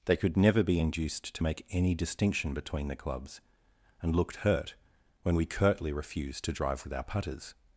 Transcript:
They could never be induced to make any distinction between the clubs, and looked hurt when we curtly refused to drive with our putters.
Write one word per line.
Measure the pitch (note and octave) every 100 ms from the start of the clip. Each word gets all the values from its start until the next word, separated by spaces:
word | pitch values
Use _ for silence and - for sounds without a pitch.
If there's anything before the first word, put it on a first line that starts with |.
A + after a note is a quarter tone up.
They | - F2
could | F#2+
never | F2 G#2 G#2+
be | F#2 E2+
induced | D#2+ D#2+ D#2 - -
to | -
make | E2 D2+ -
any | F2+ F2+
distinction | E2+ E2+ - G2+ - D#2
between | C#2 - D2+ C#2+
the | C#2
clubs, | D2+ C2 C2 - _ _ _ _ _ _
and | E2+ E2+
looked | F2 -
hurt | G#2 D#2 - - _ _ _ _
when | F2 E2+
we | D#2+
curtly | - G2 G2 D#2+
refused | D2 - - C#2 - -
to |
drive | D2 C#2 C2+
with | C#2
our | C2+
putters. | - G#2 E2+ C#2 - - _